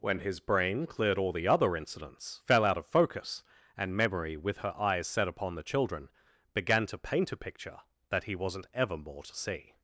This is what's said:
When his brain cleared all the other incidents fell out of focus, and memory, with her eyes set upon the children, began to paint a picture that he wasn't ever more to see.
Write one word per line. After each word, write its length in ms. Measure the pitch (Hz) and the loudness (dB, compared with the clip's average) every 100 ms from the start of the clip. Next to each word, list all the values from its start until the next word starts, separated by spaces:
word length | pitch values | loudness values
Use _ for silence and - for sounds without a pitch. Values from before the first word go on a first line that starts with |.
When 200 | 101 95 | 0 0
his 180 | 95 90 | -2 -4
brain 480 | - 98 92 107 165 | 2 2 4 0 -4
cleared 320 | - 107 95 | 0 2 4
all 120 | 95 | 2
the 160 | 85 87 | 2 4
other 300 | 165 120 85 | 4 4 2
incidents 640 | 76 - 76 - - - | -4 -10 -12 -12 -14 -12
fell 220 | - 120 | 4 6
out 100 | 104 | 6
of 120 | 87 - | 2 2
focus, 560 | 165 170 - - - _ - _ - | 4 4 0 -10 -12 _ -20 _ -6
and 180 | 98 | -2
memory, 400 | 98 113 92 80 | 2 2 0 -4
with 220 | 78 90 98 | -4 -4 -2
her 160 | 101 | -6
eyes 320 | - 104 90 82 | 0 0 2 0
set 220 | - 95 | 0 0
upon 280 | - 95 85 | -2 -6 -6
the 60 | |
children, 480 | - 139 123 80 67 _ _ _ _ | -2 0 0 -4 -10 _ _ _ _
began 320 | 107 92 110 107 | -4 2 2 2
to 100 | 92 | -6
paint 380 | - 151 190 | -2 0 0
a 20 | 117 | -4
picture 440 | - - - - _ _ _ | -10 -12 -16 -16 _ _ _
that 160 | 95 | -4
he 100 | - | -2
wasn't 320 | 90 92 95 - | -4 -4 -4 -8
ever 240 | 123 123 82 | -2 -2 -2
more 280 | 76 71 | -8 -14
to 120 | - - | -12 -8
see. 380 | - 101 - _ | -6 -8 -10 _